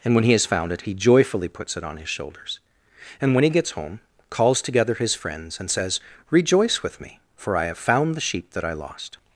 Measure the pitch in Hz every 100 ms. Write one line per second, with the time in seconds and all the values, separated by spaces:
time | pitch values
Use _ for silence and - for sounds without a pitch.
0 | 117 117 113 110 - 90 85 87 - 95
1 | 110 127 135 104 85 - - - 80 78
2 | 80 - 71 - - - _ _ _ _
3 | - - 139 127 151 165 - - 76 104
4 | _ _ _ - 117 131 - 123 113 113
5 | 117 - - 78 82 - 92 - 95 -
6 | - - _ 165 165 185 226 - 87 -
7 | 69 - _ _ - 90 82 85 - 127
8 | 160 160 - 90 - 95 82 80 73 -
9 | - - _